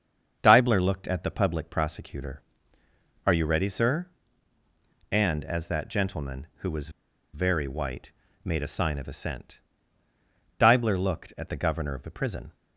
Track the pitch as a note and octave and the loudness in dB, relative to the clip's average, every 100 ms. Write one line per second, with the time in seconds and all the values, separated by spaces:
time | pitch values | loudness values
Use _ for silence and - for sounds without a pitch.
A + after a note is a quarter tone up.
0 | _ _ _ _ A2 A#2 B2 G2+ F#2 F#2 | _ _ _ _ 8 8 8 4 2 0
1 | - F2+ D#2+ - G2 E2 D#2 - D#2 - | -4 -4 -4 0 0 0 -4 -2 -2 -4
2 | - C#2+ C2+ C2 _ _ _ _ _ _ | -8 -10 -8 -12 _ _ _ _ _ _
3 | _ _ - E2+ D#2 D#2+ G2 - A#2+ D3+ | _ _ 0 2 4 2 0 2 0 0
4 | F3+ _ _ _ _ _ _ _ _ _ | -6 _ _ _ _ _ _ _ _ _
5 | _ G#2+ G2 D#2 D#2 E2+ E2+ D#2+ - G#2 | _ 0 2 0 -2 -6 -2 -4 -2 -2
6 | F#2+ D#2 C#2 C2+ C2+ _ F#2 D#2 C#2+ - | -2 -4 -6 -8 -12 _ -4 -4 -6 -14
7 | _ _ _ D2 F#2 E2+ C#2 C#2+ C#2 B1 | _ _ _ -4 0 0 -2 -4 -6 -8
8 | - _ _ _ F#2 D#2+ C#2+ - E2 C#2+ | -16 _ _ _ -4 -2 -2 -2 -2 -2
9 | C#2 C#2 E2+ B1+ - - _ _ _ _ | -8 -8 -8 -8 -14 -20 _ _ _ _
10 | _ _ _ _ _ _ A#2 B2 A#2 F#2+ | _ _ _ _ _ _ 6 6 2 0
11 | F#2+ D#2 - - D2+ D2 E2 D#2 D2 C2+ | 0 -4 -10 -12 -8 -2 -2 -2 -4 -6
12 | - - C3 F2+ A#1 _ _ | -10 -6 -6 -6 -12 _ _